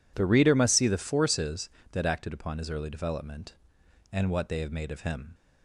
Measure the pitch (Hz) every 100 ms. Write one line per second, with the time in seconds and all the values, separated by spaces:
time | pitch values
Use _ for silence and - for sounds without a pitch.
0 | _ - 92 120 143 135 120 - 123 95
1 | - 143 156 - 76 82 - - - 92
2 | 82 80 82 78 82 78 80 76 76 76
3 | 85 76 76 73 - _ _ _ _ _
4 | _ 98 95 87 85 80 76 80 76 76
5 | 85 73 73 - _ _